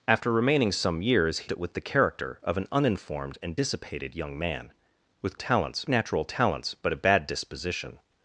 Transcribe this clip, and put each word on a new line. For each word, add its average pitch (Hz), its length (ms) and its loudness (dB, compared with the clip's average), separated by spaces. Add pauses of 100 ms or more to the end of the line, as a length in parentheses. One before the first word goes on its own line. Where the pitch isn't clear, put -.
After 117 240 4
remaining 117 400 4
some 87 300 0
years, 92 380 2
he - 120 -10
it - 80 -4
with - 160 -6
the - 60 -4
character 82 640 -2
of 101 140 0
an 95 120 -4
uninformed 101 720 0
and 85 140 -6
dissipated 69 600 -4
young 73 240 -6
man, 76 340 -4 (500)
with - 160 -4
talents 92 540 -2
natural 113 360 0
talents 85 500 0
but - 180 -2
a 78 40 0
bad 95 300 4
disposition. 71 720 -6 (260)